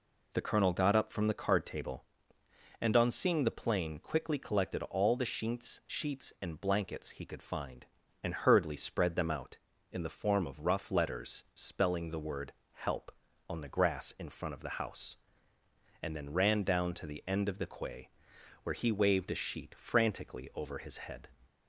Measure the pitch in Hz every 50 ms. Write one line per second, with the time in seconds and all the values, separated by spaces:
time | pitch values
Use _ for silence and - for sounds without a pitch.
0 | _ _ _ _ _ _ - - - - - 104 101 92 90 95 92 98 101 107
1 | - - - - 107 107 104 - - - 98 87 - - - 78 69 69 65 67
2 | _ _ _ _ _ _ _ _ _ _ _ _ - - - _ - 110 110 120
3 | 117 120 - - - 180 175 160 135 113 - - - 120 107 95 82 78 78 -
4 | - - - 160 - - 151 139 - - 107 101 95 - - 76 71 - - 95
5 | 98 107 123 123 127 - - - 113 113 120 120 - - - - _ - - -
6 | - 147 139 135 - - - _ 98 87 78 78 - 98 98 104 98 - - -
7 | - - - - 87 - - 71 - - 90 80 71 67 64 64 - _ _ _
8 | _ _ _ _ - 90 85 - - 131 120 104 82 78 76 71 - - _ -
9 | 90 90 85 90 85 82 78 69 64 - - _ _ _ _ _ _ _ - 95
10 | 82 78 - - - 104 101 101 90 73 67 71 76 87 92 98 - - 92 90
11 | 82 71 65 60 60 - - - - _ _ - - - - - 98 90 90 85
12 | 85 82 80 80 76 76 71 69 69 69 - _ _ _ _ - - - 65 55
13 | _ - _ _ _ _ _ _ _ - 85 82 73 69 - 92 90 85 73 -
14 | - - - - 90 76 - - - 76 73 69 71 71 - - - 57 - -
15 | - - - _ _ _ _ _ _ _ _ _ _ _ _ _ _ _ _ _
16 | - 82 78 76 71 71 73 90 95 104 110 107 95 90 90 90 90 87 85 -
17 | - 76 73 76 _ 92 95 101 101 98 92 101 92 - - - - 67 62 64
18 | - _ _ _ _ _ - - - - - - _ 82 78 - - 117 107 98
19 | 104 101 98 95 87 - 90 - - - - - 69 - - - - - - 117
20 | 113 110 107 - - - - 64 65 - - - 76 69 69 69 - 76 - -
21 | - - 67 - - - - _ - _ _ _ _